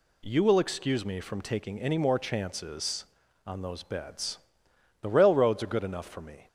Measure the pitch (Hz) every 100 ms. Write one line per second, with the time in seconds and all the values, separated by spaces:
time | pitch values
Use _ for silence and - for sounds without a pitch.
0 | _ _ 101 131 208 190 - - 135 131
1 | 98 92 - 101 - 107 101 101 131 160
2 | 139 127 - 113 92 - 80 73 - -
3 | - _ _ _ - 95 92 87 - 92
4 | 69 - - - _ _ _ _ _ _
5 | 107 120 196 151 117 110 104 113 98 90
6 | 85 - 80 73 -